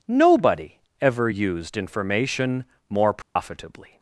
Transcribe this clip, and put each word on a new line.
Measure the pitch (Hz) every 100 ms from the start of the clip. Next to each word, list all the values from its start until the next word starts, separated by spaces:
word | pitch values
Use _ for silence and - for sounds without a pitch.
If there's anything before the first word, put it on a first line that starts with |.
| -
Nobody | 254 339 320 135 80 78 _ _ _
ever | 139 120 117
used | 101 101 85 82 107
information | 92 110 98 101 135 - 131 127 127 _ _
more | - 104
profitably. | 104 - - - 82 82 - 78 _